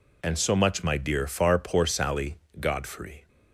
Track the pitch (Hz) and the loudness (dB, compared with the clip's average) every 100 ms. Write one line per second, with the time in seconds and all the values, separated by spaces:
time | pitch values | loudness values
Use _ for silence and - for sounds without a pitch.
0 | _ _ 87 78 - 98 98 - 82 73 | _ _ -4 -2 2 4 4 2 -2 -2
1 | 69 73 71 - 87 87 - 90 85 - | 0 -2 -2 2 4 4 4 2 2 0
2 | 71 71 71 - _ - 76 69 65 - | -2 -2 -4 -10 _ -6 -4 -4 -8 -12
3 | - 71 _ _ _ | -14 -16 _ _ _